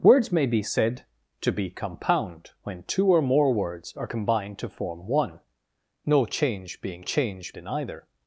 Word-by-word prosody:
Words 255 -6 +9
may 160 -6 +3
be 115 -3 +1
said 115 +4 0 0.4
to - - +2
be 100 -3 -3
compound 85 -1 -2
when 95 -4 -7
two 190 - +3
or 165 - +6
more 135 0 +4
words 85 -5 -4
are - - -5
combined 105 -3 -1
to - - -5
form 85 +4 -7
one, 125 - +1 0.6
no 145 -4 +5
change 105 - -2
being 90 -1 -7
change 95 - -2
in - - -12
either. - - -5
110 Hz, 165 wpm, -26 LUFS, 90-140 Hz, 0.6 s, Words